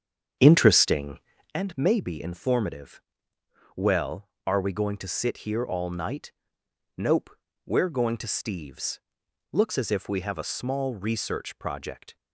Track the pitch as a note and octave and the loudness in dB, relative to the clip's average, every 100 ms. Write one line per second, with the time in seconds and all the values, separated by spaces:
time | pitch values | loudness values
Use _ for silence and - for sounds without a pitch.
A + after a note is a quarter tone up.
0 | _ _ _ _ C#3 E3 A2+ - - D2+ | _ _ _ _ 8 10 8 6 2 0
1 | C#2+ C2+ _ _ _ E3 G3 - D#3 A3+ | -2 -10 _ _ _ -6 -4 0 0 0
2 | F#2+ D#2 E2 F2 - B2 G2 D2 C#2+ - | -2 -6 -6 -6 0 0 0 -4 -14 -20
3 | _ _ _ _ _ _ _ - G2+ F2+ | _ _ _ _ _ _ _ -2 2 2
4 | C#2 F2 - _ - G2 F#2+ F#2 G#2 G2+ | 0 -6 -12 _ 0 0 0 -2 -4 -4
5 | F#2+ - A#2+ - A2 G#2+ B2 F2+ F2+ F2 | -8 -4 -4 -4 -6 -4 -2 -4 -4 -4
6 | E2+ C#3+ - _ _ _ _ _ _ - | -6 -6 -12 _ _ _ _ _ _ -6
7 | A2 D#3+ - - _ _ - A#2 F3+ C3+ | 0 0 0 -20 _ _ -2 0 0 0
8 | A#2+ A2+ - - - F2+ C#2+ C2 - - | -2 -2 -6 -6 -6 -6 -8 -10 -10 -10
9 | _ _ _ _ _ E3 A3 - A2+ G2+ | _ _ _ _ _ -2 0 -2 -2 -4
10 | - G2 F#2+ E2+ D2 - B2 C#3 C3+ A2 | -2 -4 -4 -6 -8 -6 -6 -4 -4 -4
11 | G#2 A2+ - E2+ - - - C#2+ - B1+ | -4 -4 -4 -6 -6 -8 -8 -6 -8 -12
12 | - - _ | -18 -20 _